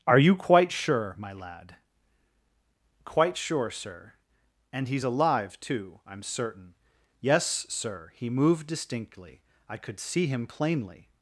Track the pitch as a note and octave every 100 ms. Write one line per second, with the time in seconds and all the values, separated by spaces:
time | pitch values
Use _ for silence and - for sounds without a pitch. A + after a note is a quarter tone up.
0 | - B2 D#3+ F#3+ - F3 F3+ - - B2+
1 | G#2 F#2 G2+ G2 F2+ E2+ F2+ - _ _
2 | _ _ _ _ _ _ _ _ _ _
3 | - D#3 E3+ F3 - D#3 A2 - G#2 F2
4 | G2+ _ _ _ _ _ _ B2+ B2+ C3+
5 | B2+ B2 D#3+ B2+ G2 - - B2+ F#2+ E2
6 | - G2 G2 - A2+ G2 F2+ _ _ _
7 | _ _ B2 D#3+ - - - - A#2 F#2
8 | E2 _ A#2+ B2 D3+ E3+ D3+ D#3+ - A#2+
9 | G#2 - F2 - _ _ - A2 - G2+
10 | - E3+ E3+ B2+ A#2 - D3+ E3 G2 D#2
11 | _ _